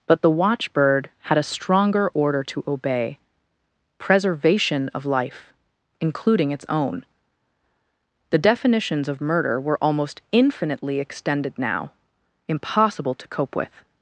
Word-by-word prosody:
But 165 0 +5
the 165 - +6
watchbird 145 - +2
had 155 - +1
a 150 - +3
stronger 200 +4 +2
order 145 -4 0
to - - -7
obey 130 -4 -3 0.8
preservation 170 -6 +2
of - - -7
life, 130 -3 -3 0.5
including 160 -1 +1
its 145 - -8
own. 155 -3 -2 1.3
The 165 - +4
definitions 215 - +2
of 140 -2 -5
murder 150 -5 0
were 150 +2 -2
almost 150 -1 -1
infinitely 155 - +1
extended 140 0 -4
now, - - -3 0.6
impossible 160 -3 0
to - - -17
cope - - -5
with. - - -6
150 Hz, 120 wpm, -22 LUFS, 140-190 Hz, 1.3 s, the